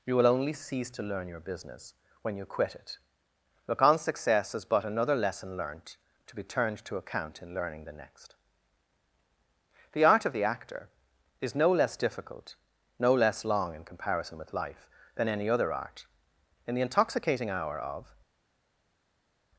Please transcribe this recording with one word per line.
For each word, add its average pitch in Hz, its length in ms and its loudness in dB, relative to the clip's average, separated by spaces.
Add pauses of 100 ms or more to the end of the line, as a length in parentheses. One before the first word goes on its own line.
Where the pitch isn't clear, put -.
You 127 100 0
will 123 120 6
only 135 260 2
cease 127 380 -8
to - 120 -8
learn 98 240 -6
your 85 120 -10
business 82 540 -12 (280)
when 104 160 -6
you 98 80 -10
quit - 300 -2
it; - 240 -18 (680)
look 117 160 2
on 151 160 8
success 110 560 2
as 107 100 -6
but 104 200 2
another 117 300 0
lesson 95 420 -2
learnt 80 400 -8 (300)
to 110 100 -14
be 101 60 -8
turned 110 420 -2
to 110 100 -8
account 87 480 -6
in 87 100 -12
learning 82 300 -4
the 78 100 -12
next. - 420 -20 (1600)
The 156 120 4
art 202 200 8
of 139 100 0
the 107 100 0
actor - 460 -4 (520)
is 127 140 -4
no 156 160 6
less 151 260 2
difficult, - 580 -6 (440)
no 123 140 6
less 110 300 2
long 101 300 0
in 80 120 -14
comparison 87 520 -4
with 85 160 -12
life, 82 340 -6 (280)
than 113 140 0
any 104 200 -2
other 113 240 2
art. - 320 -10 (640)
In 123 80 -4
the 127 60 0
intoxicating 127 680 0
hour 78 300 -4
of 71 360 -10 (1400)